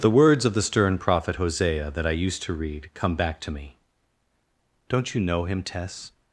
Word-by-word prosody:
The 110 - +6
words 140 +2 +7
of 120 - +2
the 110 - +2
stern 95 -2 +3
prophet 90 -1 +1
Hosea 85 -4 -1
that 80 +3 -4
I 80 - +2
used 90 +3 -2
to 90 - -4
read 80 +1 -7
come 90 -5 -2
back 80 -2 -2
to - - -8
me. 70 -4 -12 1.1
Don't 125 0 -1
you 120 - 0
know 85 -2 0
him, 95 +2 -3
Tess? 90 0 -9
90 Hz, 200 wpm, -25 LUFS, 80-100 Hz, 1.1 s, words